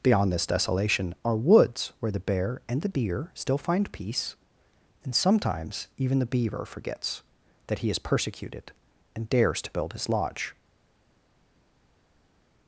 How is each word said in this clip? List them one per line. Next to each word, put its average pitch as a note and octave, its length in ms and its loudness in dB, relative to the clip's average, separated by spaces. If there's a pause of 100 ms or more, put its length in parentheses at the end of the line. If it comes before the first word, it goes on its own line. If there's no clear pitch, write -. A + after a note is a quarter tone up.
Beyond G2+ 300 6
this E2+ 140 -2
desolation F#2+ 640 0 (100)
are A#2 120 2
woods B2+ 640 4
where A2 120 -2
the G2 80 -2
bear G2 480 -2
and C3 140 -2
the G3 80 -2
deer A#2+ 460 -2
still C#3 240 -2
find F#3+ 320 -2
peace, - 440 -8 (680)
and B2+ 100 -6
sometimes G#2 840 0
even C3+ 220 0
the C3 80 2
beaver A#2 400 0
forgets - 560 -8 (460)
that G#2+ 120 0
he A2+ 120 0
is G2 80 0
persecuted - 720 -4 (440)
and A2+ 140 -6
dares A2 320 4
to - 100 -12
build D#2+ 220 -4
his - 160 -8
lodge. G#2 460 -2 (2000)